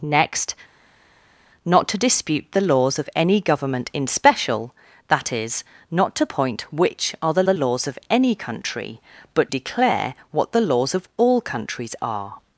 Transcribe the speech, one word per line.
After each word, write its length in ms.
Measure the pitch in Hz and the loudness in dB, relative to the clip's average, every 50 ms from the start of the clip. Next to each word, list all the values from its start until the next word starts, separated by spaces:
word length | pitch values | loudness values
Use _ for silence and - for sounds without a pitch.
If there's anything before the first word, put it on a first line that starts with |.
Next, 540 | 151 147 147 147 160 - - - - - - - - _ _ _ _ _ _ _ _ _ _ _ _ _ _ _ _ _ _ _ _ | -4 2 2 2 2 2 -2 -6 -6 -8 -10 -14 -20 _ _ _ _ _ _ _ _ _ _ _ _ _ _ _ _ _ _ _ _
not 240 | 170 175 180 - - | 2 2 2 2 2
to 100 | - 196 | -2 0
dispute 540 | 226 254 - - - - 151 147 - _ | 2 2 2 0 0 -2 -2 -2 -2 _
the 80 | - 196 | -2 0
laws 380 | 196 180 139 131 127 135 - - | 2 4 4 4 4 2 0 -4
of 120 | 143 - _ | -8 -4 _
any 240 | - 165 175 202 214 | 0 2 4 2 2
government 500 | 190 - 151 - 143 139 131 123 120 - | 4 2 0 0 0 -4 -4 -4 -6 -6
in 140 | - 147 135 | -6 -6 -4
special, 680 | 123 - - - - 117 - - - 117 107 113 120 _ _ _ - - - _ _ | -4 -6 6 6 6 6 6 -2 -2 -2 -4 -4 -8 _ _ _ -20 -20 -20 _ _
that 240 | 160 135 - - | 0 0 0 -4
is, 320 | 131 113 110 117 - - - _ - - - _ | -4 -4 -4 -4 -6 -10 -10 _ -20 -20 -14 _
not 240 | 170 170 185 - _ | 0 0 0 0 _
to 100 | - 311 | -2 -2
point 380 | - - - 135 131 113 - - - | -2 0 -2 -2 -2 -2 -6 -10 -10
which 440 | - 147 180 - - - - - - _ | 0 0 0 0 0 -2 -8 -8 -6 _
are 120 | - 160 156 | -2 0 2
the 100 | 180 190 | 2 2
the 100 | 190 | 2
laws 340 | 190 170 139 123 123 127 - | 2 2 0 0 0 -2 -4
of 120 | 143 127 - _ _ | -6 -8 -10 _ _
any 240 | - 247 262 254 226 | 2 2 4 2 0
country, 680 | - - - 113 - - - - 117 101 107 113 - _ - - - - _ _ | -2 -4 -10 -8 -8 -8 -8 -8 -8 -8 -10 -12 -16 _ -20 -20 -20 -20 _ _
but 160 | 120 123 | 0 0
declare 680 | - 139 131 _ - - 233 254 240 185 101 104 120 131 - - _ | 2 -2 -6 _ -6 -2 0 2 2 2 0 -4 -6 -8 -12 -20 _
what 200 | - 151 - - | -2 -2 -2 0
the 80 | - 233 | 0 0
laws 340 | 226 170 131 120 131 143 - | 2 2 2 2 2 0 -2
of 140 | 190 - _ _ | -4 -6 _ _
all 240 | - 233 247 254 240 | 2 2 4 4 2
countries 540 | - - - 117 107 - - - 120 110 - - | 0 -4 -6 -6 -6 -8 -8 -10 -10 -10 -8 -6
are. 380 | - 120 110 101 101 98 - - _ _ _ | -6 -4 -4 -6 -8 -10 -14 -18 _ _ _